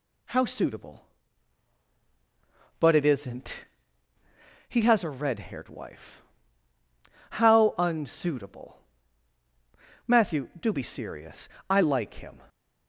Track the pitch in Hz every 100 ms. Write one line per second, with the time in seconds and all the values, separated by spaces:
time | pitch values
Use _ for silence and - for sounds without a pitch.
0 | _ _ - 247 254 - 160 110 78 73
1 | _ _ _ _ _ _ _ _ _ _
2 | _ _ _ _ _ _ _ _ 165 156
3 | 147 139 131 123 - - - _ _ _
4 | _ _ _ _ - - _ 240 220 220
5 | 165 131 143 110 85 82 - - 62 -
6 | - - _ _ _ _ _ _ _ _
7 | - _ - - 226 226 214 - 175 160
8 | 143 - 180 131 101 - - - _ _
9 | _ _ _ _ _ _ _ _ - -
10 | - 240 208 151 123 - 226 143 123 -
11 | 104 78 80 - - - _ 196 156 131
12 | 107 - 73 69 - _ _ _